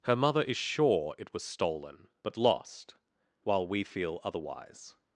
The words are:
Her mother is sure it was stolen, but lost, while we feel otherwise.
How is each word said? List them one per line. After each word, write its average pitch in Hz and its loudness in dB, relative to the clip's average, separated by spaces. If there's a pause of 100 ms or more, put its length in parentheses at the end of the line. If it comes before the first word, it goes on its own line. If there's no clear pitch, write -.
Her 123 4
mother 143 2
is 127 -2
sure 95 2
it - -14
was 85 -6
stolen, 73 -6 (160)
but - -6
lost, - 0 (480)
while 98 2
we 101 -2
feel 85 -4
otherwise. 76 -10 (200)